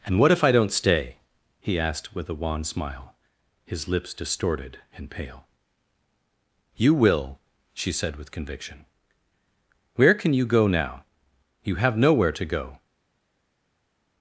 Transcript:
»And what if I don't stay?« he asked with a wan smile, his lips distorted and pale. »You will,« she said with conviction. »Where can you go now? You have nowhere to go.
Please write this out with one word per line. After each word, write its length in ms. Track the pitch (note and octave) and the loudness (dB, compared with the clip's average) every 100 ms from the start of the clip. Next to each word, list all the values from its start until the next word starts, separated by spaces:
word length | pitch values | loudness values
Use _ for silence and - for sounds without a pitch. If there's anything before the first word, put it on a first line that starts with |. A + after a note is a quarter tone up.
»And 140 | - F#2+ | 0 4
what 120 | D3 | 4
if 120 | F3 | 6
I 80 | C#3+ | 4
don't 200 | B2 G2+ | 4 2
stay?« 460 | - G#2 E2 B1 - _ _ _ _ | 0 2 0 -2 -16 _ _ _ _
he 180 | - E2+ | -6 -2
asked 380 | D#2+ D#2 - | -2 -6 -10
with 120 | F#2 E2+ | -12 -10
a 60 | |
wan 300 | D#2 D#2+ D#2 | -6 -4 -4
smile, 500 | D#2+ - D2 C2+ C2+ _ _ _ _ _ | -6 -6 -8 -10 -18 _ _ _ _ _
his 220 | _ E2+ E2 | _ -12 -4
lips 280 | F2+ - | -4 -4
distorted 640 | - D2+ - F#2 D2+ C2+ - _ | -12 -8 -4 -2 -4 -8 -18 _
and 160 | - C#2+ | -16 -14
pale. 340 | - C2+ C2+ _ _ _ _ _ _ _ _ _ _ _ _ _ | -12 -12 -14 _ _ _ _ _ _ _ _ _ _ _ _ _
»You 200 | - A#2+ | 0 2
will,« 440 | D#3 A2 D#2 C2+ C2+ _ _ _ | 6 4 4 -4 -14 _ _ _
she 200 | - F#2+ | -8 -6
said 240 | E2+ E2+ | -4 -6
with 160 | D2 D2 | -6 -12
conviction. 540 | - C#2+ C2+ - C#2+ _ _ _ _ _ _ _ _ _ _ _ | -10 -10 -12 -14 -18 _ _ _ _ _ _ _ _ _ _ _
»Where 200 | - C#3 | 4 4
can 180 | G#3 E3+ | 4 0
you 140 | C3 A#2+ | 0 2
go 180 | A#2 | 4
now? 400 | G#2+ F2 C2+ C2+ _ _ _ _ _ _ | 4 2 -2 -10 _ _ _ _ _ _
You 120 | - E2+ | -8 0
have 220 | B2+ A2 | 0 4
nowhere 340 | C#3 C#3+ E2+ | 4 4 2
to 140 | - D#2+ | 0 -6
go. 340 | E2 C2+ C#2 _ _ _ _ _ _ _ _ _ _ _ _ _ _ | -6 -6 -16 _ _ _ _ _ _ _ _ _ _ _ _ _ _